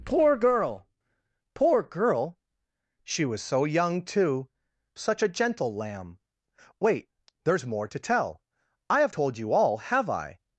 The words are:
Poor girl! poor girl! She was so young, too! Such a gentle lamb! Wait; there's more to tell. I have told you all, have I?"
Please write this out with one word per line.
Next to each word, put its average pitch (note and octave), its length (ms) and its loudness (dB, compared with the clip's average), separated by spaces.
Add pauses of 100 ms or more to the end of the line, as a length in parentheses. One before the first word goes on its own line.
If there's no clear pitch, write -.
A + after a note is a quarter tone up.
Poor D4+ 320 4
girl! G#3+ 520 0 (640)
poor C4+ 300 4
girl! E3 560 -2 (640)
She - 200 -2
was A2+ 160 -2
so C3+ 260 0
young, E3+ 380 0
too! C#3+ 460 0 (460)
Such - 260 -2
a G#3+ 80 2
gentle F3 460 -2
lamb! G2 420 -10 (640)
Wait; F#3 280 0 (360)
there's D#3+ 240 0
more G#2+ 200 -4
to C3+ 120 -8
tell. D3+ 420 -2 (480)
I C4+ 120 2
have C#4 120 2
told C#3 260 -2
you A2 140 -4
all, C#3 280 2
have B3 300 -2
I?" E2 300 -6 (200)